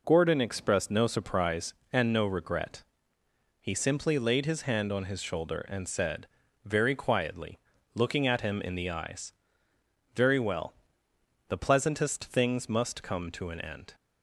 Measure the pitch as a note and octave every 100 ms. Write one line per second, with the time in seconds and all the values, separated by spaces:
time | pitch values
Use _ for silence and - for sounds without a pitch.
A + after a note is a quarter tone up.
0 | - E3 E3+ D3+ A2+ - - G2 - G#2
1 | A#2 - - F#2+ E2+ E2 - - _ B2+
2 | A#2 A2+ G#2 F#2 - E2+ - - _ _
3 | _ _ _ _ _ _ - F#2+ C3+ C#3+
4 | D#3+ D3 A#2 B2+ D3 D#3 - A2 G#2 G2+
5 | F#2+ F#2+ - E2+ D#2+ D#2+ - G2 F2+ -
6 | E2+ - - _ _ _ G2+ G#2+ A#2+ C3+
7 | - G#2+ D#2+ F2 - - _ _ _ G#2+
8 | A#2 D3 C3+ B2 G#2+ G2+ F2+ F2+ F2+ E2
9 | D#2+ - - _ _ _ _ _ _ _
10 | _ - B2+ C3+ A2 E2+ - _ _ _
11 | _ _ _ _ _ F#2+ - C#3 D#3+ D3
12 | D3 - - B2+ B2 B2 - A2 A#2+ -
13 | - F#2 E2+ - F2+ E2 D#2 D#2 - -
14 | _ _